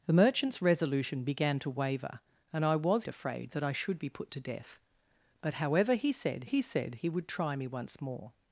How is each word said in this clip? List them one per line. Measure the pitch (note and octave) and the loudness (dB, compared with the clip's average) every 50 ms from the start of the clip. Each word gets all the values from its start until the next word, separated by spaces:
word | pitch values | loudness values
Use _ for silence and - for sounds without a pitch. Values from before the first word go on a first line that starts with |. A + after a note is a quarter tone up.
| _ | _
The | - E3 | 4 6
merchant's | E3+ G3+ B3+ C4 - - C4 - - F3+ | 8 8 8 6 2 -2 -2 -2 2 4
resolution | F3 F3 - E3+ C#3 C#3 C#3 C3 - C#3+ C3 B2 | 4 4 4 2 2 2 0 0 0 -4 -2 -2
began | C#3 C#3 - D3+ D3 C#3+ C#3 | -2 0 2 2 2 2 0
to | - C#3+ | -2 -2
waver, | B2+ C#3+ C3+ C3+ C3+ B2+ - - - - _ _ _ _ _ _ | -2 0 0 0 -2 -2 -4 -8 -10 -10 _ _ _ _ _ _
and | - D#3+ D#3 | -2 0 2
I | D#3 D#3 | 2 2
was | D#3 D#3 F3 G3+ A#3 A3 | 4 4 2 2 2 0
afraid | - - - - C3+ A#2+ B2 A#2+ B2 | -4 -10 -6 -6 -6 -6 -6 -8 -6
that | - D3+ | -4 -2
I | C#3+ C#3+ | -2 -2
should | C3+ - - - F#3+ | -2 -2 -2 -2 -2
be | D#3 - C3+ | -2 -4 -8
put | _ - - _ | _ -8 -10 _
to | - C#3+ | -10 -10
death: | C3 C3 A#2 - - - - - _ _ _ _ _ _ _ _ _ _ _ _ | -8 -8 -8 -8 -10 -14 -20 -20 _ _ _ _ _ _ _ _ _ _ _ _
but | - D#3 C#3+ | -6 -4 -2
however | - D#3 C#3+ D3 F3 G#3 A#3 B3+ | -2 0 2 4 4 4 4 2
he | G#3+ - D4 | 2 2 -2
said | C4+ - - D3 - C3 B2 | -2 0 -2 -4 -4 -4 -6
he | - - C#4 | -2 -2 -2
said | B3 - - D3 A#2 - B2 | -2 0 -2 -2 -2 -2 -6
he | A2+ - E3 | -4 -4 -2
would | D#3+ F3+ E3 | -2 -2 -4
try | - - - E3+ D3+ C#3+ | -4 -4 -2 -2 -2 -2
me | C3+ C3+ | -4 -4
once | B2 C3 B2+ A#2+ - - - | -4 -6 -6 -8 -8 -10 -10
more. | C#3 C3+ B2+ - G2+ A2+ _ _ _ _ | -8 -8 -8 -8 -10 -14 _ _ _ _